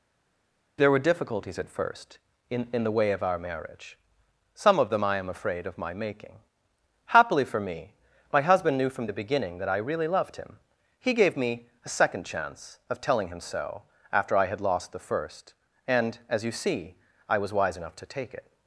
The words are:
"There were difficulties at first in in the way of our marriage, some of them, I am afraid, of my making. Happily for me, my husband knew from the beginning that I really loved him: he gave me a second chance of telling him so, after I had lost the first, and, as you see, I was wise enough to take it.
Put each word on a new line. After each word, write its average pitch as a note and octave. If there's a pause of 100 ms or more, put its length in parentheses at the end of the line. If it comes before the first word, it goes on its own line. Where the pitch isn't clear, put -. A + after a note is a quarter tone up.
(800)
"There C#3+
were C3+
difficulties A2
at F2+
first - (300)
in A#2+
in A#2
the A2
way G#2+
of G2
our F2+
marriage, E2+ (560)
some G3
of A2
them, G#2
I G2
am F#2
afraid, F#2
of F2+
my F2
making. G#2 (680)
Happily A#3
for A#2
me, E2+ (360)
my C#3+
husband D#3+
knew C3
from B2
the G#2+
beginning G2+
that F#2+
I F#2+
really D#3
loved F3
him: - (400)
he B3
gave F3
me A#2+ (160)
a -
second A2+
chance - (140)
of A#2
telling G#2+
him F2
so, - (260)
after G2+
I G2
had G2
lost F2+
the F#2
first, - (320)
and, A#2 (100)
as A2
you A#2
see, A2 (320)
I G#2+
was G2+
wise G2
enough E2
to -
take -
it. - (180)